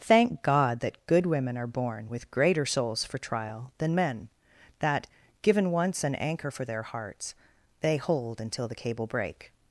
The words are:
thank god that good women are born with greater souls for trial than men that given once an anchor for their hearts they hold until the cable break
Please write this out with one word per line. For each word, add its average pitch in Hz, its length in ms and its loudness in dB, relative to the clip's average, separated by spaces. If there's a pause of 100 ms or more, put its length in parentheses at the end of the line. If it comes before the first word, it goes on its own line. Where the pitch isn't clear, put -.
thank 226 400 6
god 135 380 4
that - 260 -6
good 175 220 4
women 131 300 0
are 120 100 -4
born 117 420 -4
with 120 220 -8
greater 156 340 2
souls 117 400 -2
for - 140 -8
trial 110 600 -6
than 160 160 0
men 131 360 0 (500)
that 147 260 0 (360)
given 202 300 4
once 175 320 0
an 139 120 0
anchor 143 340 -4
for 135 160 -8
their 113 200 -6
hearts - 500 -10 (460)
they 156 160 2
hold 123 440 -2
until 113 280 -4
the - 80 -8
cable 113 320 -4
break 104 440 -4 (200)